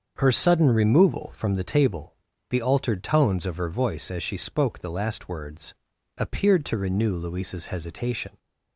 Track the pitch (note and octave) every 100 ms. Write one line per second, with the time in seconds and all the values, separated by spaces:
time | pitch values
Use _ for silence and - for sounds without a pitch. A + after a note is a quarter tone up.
0 | _ - C3+ B2 F3 E3+ D3+ A2+ G#2+ C3
1 | F#3 - - - G#2 F#2+ F#2 D3 C3+ F2
2 | D#2+ _ _ _ _ B2+ A#2 C#3 - F#2+
3 | - D#3 B2 F#2 F2+ E2+ F2 F#2 B2 -
4 | - F2+ - G2 - - C3 - E2+ F2
5 | A2 - - E2 D2 D2+ - - _ _
6 | _ - A#2+ - G3+ F#3 C#3 G#2+ F#2+ F#2+
7 | A2+ F2 E2+ F2+ F2+ F2 - F2+ D#2+ -
8 | A#2+ A#2+ - _ _ _ _